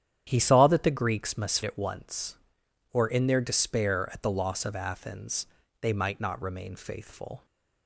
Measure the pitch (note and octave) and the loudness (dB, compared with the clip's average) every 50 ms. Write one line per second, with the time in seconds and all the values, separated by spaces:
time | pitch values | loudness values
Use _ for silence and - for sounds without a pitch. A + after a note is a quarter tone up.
0 | _ _ _ _ _ - B2+ A#2+ - - C#3 B2+ C3+ D3 E3+ D#3 - E3+ C#3+ C3+ | _ _ _ _ _ -2 0 0 4 6 8 10 10 8 6 4 2 0 0 2
1 | B2 A#2 A2 G#2+ - - - - G#2 F#2+ - - - G#2 - - G2+ F#2+ F#2+ F#2 | 0 0 -2 -2 -4 -6 -6 -4 -4 -4 -2 -4 -4 -4 -4 -4 -4 -4 -6 -8
2 | - - - - - - - _ _ _ _ _ _ _ _ _ _ _ - B2 | -12 -12 -12 -10 -10 -12 -14 _ _ _ _ _ _ _ _ _ _ _ 0 0
3 | A2+ A2 - B2 B2+ C3 C3 C3 B2 - G#2+ - - - - A2+ G#2+ G2+ G2 F2+ | 0 2 2 0 2 4 2 2 2 0 -2 -2 -2 0 0 2 2 2 2 0
4 | F#2+ - - - - A2+ G2 F#2+ F#2 F#2+ F#2+ - - A2 G#2+ F#2+ F#2 F#2 F#2 - | -2 -4 -8 -4 -2 0 0 0 0 -2 -2 -4 -6 -6 -6 -6 -6 -6 -8 -8
5 | - A2 G2+ G2 G#2+ A2 - - - _ _ _ _ _ _ _ - A2+ G#2+ G2+ | -10 -12 -12 -10 -10 -8 -8 -8 -8 _ _ _ _ _ _ _ -2 -2 0 0
6 | F#2 G2 G2 - A2 F#2+ F#2 - F#2 F#2+ F#2 F#2 F#2+ G2 G2 - - - G2+ G2 | 0 -2 -2 -4 -6 -6 -6 -4 -6 -6 -6 -8 -10 -10 -12 -12 -10 -10 -10 -10
7 | - - - - - - - - _ _ _ _ _ _ _ _ _ | -12 -16 -14 -14 -12 -12 -12 -14 _ _ _ _ _ _ _ _ _